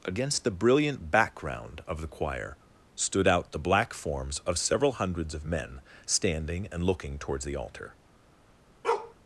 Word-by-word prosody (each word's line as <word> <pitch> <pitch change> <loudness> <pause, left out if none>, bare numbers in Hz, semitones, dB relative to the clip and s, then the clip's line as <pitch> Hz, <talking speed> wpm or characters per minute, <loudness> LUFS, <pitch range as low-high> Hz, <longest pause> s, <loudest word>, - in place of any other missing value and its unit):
Against 130 +10 0
the - - +2
brilliant 125 - +3
background - - +1
of 80 - -6
the 80 - -7
choir - - -6 0.4
stood 95 0 +2
out 90 -2 +5
the - - -6
black - - +3
forms 70 +1 -4
of 90 - -2
several 140 +10 +4
hundreds 85 -7 -3
of 75 -1 -9
men 80 0 -5 0.3
standing 85 +6 +1
and 85 -1 -5
looking 75 -7 -1
towards 70 +1 -5
the 70 0 -5
altar. 60 - -11
85 Hz, 150 wpm, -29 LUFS, 75-95 Hz, 0.4 s, out